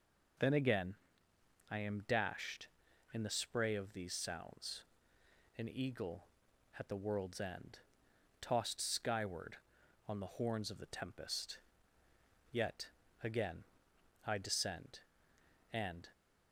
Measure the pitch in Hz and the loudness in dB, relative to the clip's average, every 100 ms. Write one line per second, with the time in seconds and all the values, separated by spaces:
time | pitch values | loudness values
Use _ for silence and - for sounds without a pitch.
0 | _ _ _ _ 131 147 127 101 90 98 | _ _ _ _ 6 6 6 6 2 -6
1 | _ _ _ _ _ _ - 107 104 104 | _ _ _ _ _ _ -6 -2 0 -2
2 | 101 113 98 - - - - _ - - | 4 4 4 -2 -6 -8 -12 _ -20 -20
3 | - 117 104 - - 120 110 104 98 104 | -6 -2 0 0 0 2 4 2 -2 -6
4 | 87 - - 85 - - - - - - | -4 -2 -2 -4 -6 -8 -8 -8 -12 -20
5 | _ - - - - - 113 - 131 123 | _ -20 -20 -20 -14 -6 -4 -2 -2 0
6 | 95 90 - _ _ _ _ - - 101 | -2 -4 -12 _ _ _ _ -12 -4 -2
7 | 104 104 95 - 98 85 - - - _ | 2 2 0 -2 -4 -4 -10 -16 -20 _
8 | _ _ _ _ - 120 110 - - - | _ _ _ _ 4 4 4 -2 0 0
9 | - 113 104 85 - - _ - - - | 2 2 0 -2 -8 -14 _ -20 -20 -14
10 | - 104 95 - 120 113 101 95 - - | -6 -4 -4 0 2 2 -2 -6 -8 -6
11 | 95 - - - - - - _ _ _ | -6 -6 -4 -4 -4 -10 -14 _ _ _
12 | - - - - - 120 104 - - - | -20 -20 -20 -20 -4 0 0 -2 -12 -12
13 | - - 117 113 98 87 - - _ _ | -20 -6 0 0 0 -4 -12 -20 _ _
14 | - _ - 104 98 - 101 85 - - | -20 _ -2 0 2 2 2 -2 -10 -16
15 | - _ - - - - _ 113 98 85 | -20 _ -20 -20 -20 -20 _ 0 0 -2
16 | - _ _ _ _ | -12 _ _ _ _